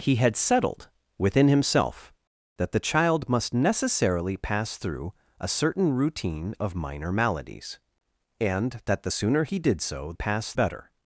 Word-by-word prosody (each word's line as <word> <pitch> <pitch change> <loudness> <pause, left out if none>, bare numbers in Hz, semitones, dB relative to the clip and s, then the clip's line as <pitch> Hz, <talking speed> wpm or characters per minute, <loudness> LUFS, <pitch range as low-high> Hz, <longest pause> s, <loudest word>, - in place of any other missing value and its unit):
He 135 - +3
had 120 -2 +3
settled, 250 0 +1 0.3
within 100 +10 +5
himself, 140 -1 +2 0.5
that - - -3
the - - +2
child 160 -3 +2
must 120 -2 0
necessarily 120 - +2
pass 105 +2 -3
through - - -7 0.3
a - - -6
certain 160 +1 +1
routine 105 - -2
of 105 -3 -3
minor 80 -1 -6
maladies, 100 - -2 0.6
and 110 +3 -1
that 100 - -1
the - - -3
sooner 135 +9 +2
he 195 +5 -3
did 140 - +1
so 75 +5 -5
pass 105 +4 -3
better. - - -2
110 Hz, 145 wpm, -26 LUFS, 95-140 Hz, 0.6 s, within